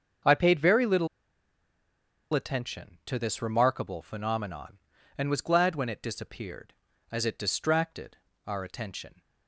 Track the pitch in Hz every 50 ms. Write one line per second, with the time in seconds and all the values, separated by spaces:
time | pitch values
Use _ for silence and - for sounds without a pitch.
0 | _ _ _ _ _ 147 147 - 175 175 175 147 143 175 208 247 254 220 190 180
1 | 170 160 _ _ _ _ _ _ _ _ _ _ _ _ _ _ _ _ _ _
2 | _ _ _ _ _ _ 156 139 _ - 143 127 120 - - 95 82 - 80 _
3 | _ - 131 120 117 110 - - 117 113 110 117 123 131 - - 107 - 92 82
4 | - - - 104 104 110 113 113 107 95 82 76 - - - _ _ _ _ _
5 | _ _ _ - 139 143 143 135 - - 170 170 180 185 170 147 127 120 107 -
6 | - 117 - - 110 _ - - 110 92 85 - - _ _ _ _ _ _ _
7 | _ _ 113 117 113 117 - - 104 92 - - - 156 160 160 165 _ _ -
8 | 67 55 - _ _ _ _ _ _ 107 104 98 95 90 - - 113 98 90 -
9 | - - _ 90 _ _ _ _ _